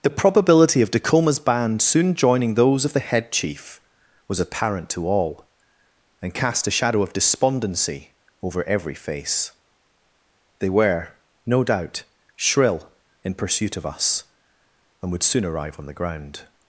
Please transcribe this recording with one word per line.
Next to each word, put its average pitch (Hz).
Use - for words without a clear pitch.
The 143
probability 165
of 110
Dacoma's 156
band 117
soon 175
joining 123
those 131
of 143
the 135
head 113
chief -
was 92
apparent 92
to 82
all, 90
and 90
cast -
a 104
shadow 113
of 95
despondency 98
over 90
every 85
face. -
They 95
were, 92
no 127
doubt, 95
shrill 107
in 95
pursuit 101
of 78
us, -
and 90
would 87
soon 120
arrive 78
on 73
the 73
ground. 78